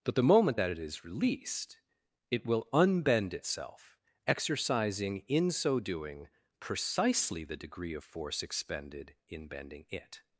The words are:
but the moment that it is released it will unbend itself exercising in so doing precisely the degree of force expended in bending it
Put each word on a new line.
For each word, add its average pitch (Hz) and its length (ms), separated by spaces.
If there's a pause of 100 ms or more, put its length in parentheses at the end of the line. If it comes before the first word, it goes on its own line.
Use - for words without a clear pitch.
but 113 120
the 127 80
moment 170 340
that 95 160
it 85 80
is 78 260
released - 760 (500)
it 123 160
will 113 260
unbend 139 600
itself - 640 (300)
exercising 107 920 (100)
in 165 220
so 139 300
doing 76 480 (320)
precisely 110 840
the 78 120
degree 80 380
of 73 100
force 76 400
expended 71 720 (140)
in 78 200
bending 71 420
it - 320 (180)